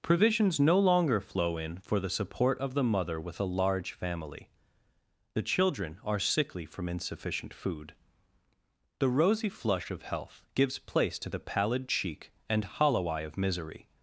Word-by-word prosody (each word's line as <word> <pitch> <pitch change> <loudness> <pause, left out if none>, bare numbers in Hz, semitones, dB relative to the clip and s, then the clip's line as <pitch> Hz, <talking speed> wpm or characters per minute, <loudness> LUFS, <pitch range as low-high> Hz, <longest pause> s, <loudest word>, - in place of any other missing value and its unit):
Provisions 200 0 +4
no 165 +7 +6
longer 180 - +5
flow 85 -4 -1
in 80 +1 -5
for 105 +1 0
the 95 0 -4
support 125 +8 0
of 135 -1 -3
the 140 0 +2
mother 90 -9 0
with 85 +1 -9
a - - +1
large 95 0 0
family. 85 -5 -7 0.9
The - - 0
children 100 - +1
are 105 -1 -1
sickly 95 - +1
from 90 +2 -7
insufficient 90 0 -5
food. 75 -5 -6 1.0
The 135 - +3
rosy 195 - +3
flush 105 - -2
of - - -6
health - - -7
gives 135 0 +2
place - - 0
to - - -7
the - - -4
pallid 125 +6 -1
cheek 85 -10 -2 0.2
and 110 -1 +1
hollow 120 - +2
eye 80 -1 -2
of 80 0 -9
misery. 90 -5 -3
100 Hz, 165 wpm, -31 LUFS, 85-135 Hz, 1.0 s, no